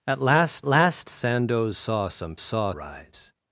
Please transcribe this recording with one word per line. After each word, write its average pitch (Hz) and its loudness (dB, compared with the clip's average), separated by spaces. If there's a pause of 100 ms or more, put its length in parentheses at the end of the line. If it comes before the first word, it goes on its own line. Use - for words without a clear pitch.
At 135 0
last 147 2
last 156 4
Sandoz 117 0
saw 104 -2
some 82 -10
saw 104 -2
rise. 73 -14 (180)